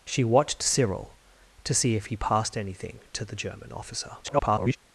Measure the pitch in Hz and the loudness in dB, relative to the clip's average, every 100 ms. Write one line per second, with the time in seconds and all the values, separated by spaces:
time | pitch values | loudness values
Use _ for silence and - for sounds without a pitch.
0 | - - 117 123 151 - - - 117 92 | -4 0 6 6 4 0 2 2 2 0
1 | - - - - - - - 131 127 110 | -8 -18 -20 -20 -20 -14 -2 0 2 0
2 | - 107 - 110 113 113 101 92 - - | -2 -4 2 2 0 -4 -8 -8 -12 -14
3 | - - 107 104 95 - - - - 113 | -12 -10 -8 -6 -8 -8 -12 -12 -8 -10
4 | - - - 143 - 107 120 - _ | -10 -12 0 2 4 2 2 0 _